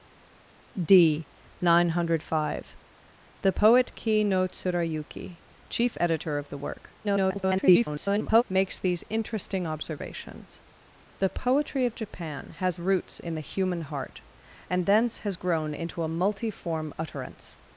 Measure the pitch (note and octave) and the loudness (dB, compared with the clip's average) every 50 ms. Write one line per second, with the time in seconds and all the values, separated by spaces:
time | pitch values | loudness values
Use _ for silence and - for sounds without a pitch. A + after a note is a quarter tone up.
0 | _ - - - - - - - - - - - - - - F#3+ E3+ - G3 F#3 | _ -20 -20 -20 -20 -20 -20 -20 -20 -20 -20 -20 -20 -10 -6 -6 4 8 8 8
1 | E3+ D#3+ D3+ D#3 D#3 - - - - - - - F3+ F3 E3+ E3+ F3 E3+ D#3+ F3 | 8 6 4 0 -6 -12 -20 -20 -20 -20 -8 -2 2 4 4 4 4 2 2 0
2 | E3+ E3 E3+ D#3 - - E3 D#3 D3+ D3+ D#3 - - - - - - - - - | 0 0 0 -2 0 -2 -2 -2 -2 -2 -4 -6 -8 -12 -20 -20 -20 -20 -20 -20
3 | - - - - - - - - - F#3+ - - G#3 A3 A#3+ B3+ B3 - - - | -20 -20 -20 -20 -20 -20 -18 0 0 0 2 6 6 6 6 6 4 0 -6 -6
4 | - A3+ G#3+ G#3+ G#3+ G#3 F#3+ F#3 F#3 F#3 - - - F#3 F3 F3 E3+ E3 D#3 D#3 | -2 0 2 2 2 2 2 2 2 0 -2 -4 -4 -2 0 0 -2 -2 -2 -4
5 | D3+ - - - - F#3 F3 - - - - - - - - - A#3 A#3+ - - | -6 -8 -10 -10 -10 -10 -12 -16 -20 -20 -20 -20 -14 -8 -2 0 0 0 0 0
6 | F3+ E3 E3 D#3 - E3+ D3 D3 C#3+ - D3+ C#3 D3 C#3+ - - - - - - | 0 0 0 -2 -2 -2 -4 -4 -4 -6 -8 -6 -6 -6 -8 -8 -12 -20 -20 -6
7 | - G#3 G3+ G3 F#3+ F#3+ - - - F#3+ F#3 F#3+ - F#3 F3+ E3 A#3+ D#3 D3+ D3+ | -2 0 2 2 2 0 0 0 0 0 0 2 4 6 6 6 4 0 -4 -4
8 | - G3 G3+ G#3 - - A3 A#3 A#3+ - F#3 F#3+ G3 F#3 - - - F3+ F3+ E3+ | -2 0 0 0 0 2 2 2 2 4 0 0 0 0 -4 -4 -2 -2 -2 -2
9 | - - G#3+ A3 G#3+ - - G#3 - - - F#3 F3+ D#3+ D#3 D#3 - - D#3 C#3 | -4 -4 -4 -4 -4 -4 -4 -6 -4 -2 -4 -2 -2 -4 -4 -4 -4 -6 -6 -6
10 | - - - - - - - - - - - - - - - - - - - - | -8 -10 -10 -10 -10 -10 -12 -12 -14 -14 -16 -16 -18 -20 -20 -20 -20 -20 -20 -20
11 | - - - - G3+ F#3 - - - B3 C4 D4 D4 - - C4+ B3+ A#3+ - - | -20 -20 -4 -2 -2 0 0 -2 0 2 2 2 2 0 0 0 0 0 -2 -4
12 | A3+ - - - E3+ D#3 D3 C3+ - - D#3+ - F#3 F#3 F3 - E3+ F#3 G3 F3+ | -8 -8 -8 -8 -8 -6 -6 -8 -10 -12 -6 -2 -2 -2 -2 0 0 2 0 0
13 | - - - - - E3+ E3 D#3 D3+ - - G3 F#3+ F#3 F3+ E3+ D#3 C#3 D3+ C#3 | 0 -4 -8 -6 -4 -4 -4 -4 -6 -6 -2 -2 0 0 0 -4 -4 -6 -6 -6
14 | - - - - - - - - - - - - - - F3+ F#3 E3+ F#3+ G3+ A3 | -6 -8 -12 -18 -20 -20 -20 -20 -20 -20 -20 -20 -6 -2 -2 0 2 4 4 4
15 | A#3+ A#3 - - - G#3 F#3 - - F3+ E3+ D#3+ D#3 D3+ D3+ - E3 E3+ - F3 | 4 0 -4 -4 -4 -6 -4 -2 -2 -2 0 0 0 -4 -4 -4 -6 -6 -4 -4
16 | E3 D#3+ D#3+ E3+ F3+ G#3 G#3 - A#3 A3 - - - F3 E3 D#3 D#3 D#3 - - | -4 -2 0 0 0 0 0 -2 -4 -6 -6 -6 -6 -4 -4 -4 -4 -6 -4 -6
17 | E3 - - C#3+ B2+ - - - - - - - - - - | -6 -6 -6 -8 -8 -8 -10 -12 -14 -14 -14 -14 -18 -20 -20